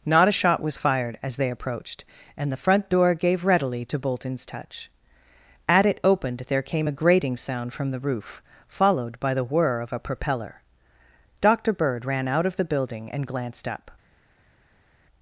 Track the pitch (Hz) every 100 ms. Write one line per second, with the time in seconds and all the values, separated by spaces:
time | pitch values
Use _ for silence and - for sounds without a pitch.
0 | - 160 190 202 180 165 156 - 147 131
1 | 120 113 135 123 131 123 131 120 - -
2 | - - - - 143 131 - 196 196 190
3 | 180 170 175 180 180 180 135 123 120 143
4 | 135 127 131 127 - 120 - - - _
5 | _ _ _ _ _ _ - 180 202 -
6 | 190 196 127 123 127 135 - 160 156 139
7 | 165 185 139 120 - 127 120 - 139 131
8 | 139 117 - - _ - _ - 196 160
9 | 120 120 135 131 120 151 156 120 117 120
10 | - - - 127 107 - _ _ _ _
11 | _ _ _ _ 202 226 - 196 147 120
12 | 123 135 131 143 180 - 175 143 131 113
13 | 110 139 139 127 123 - 123 107 - -
14 | _ _ _ _ _ _ _ _ _ _
15 | _ _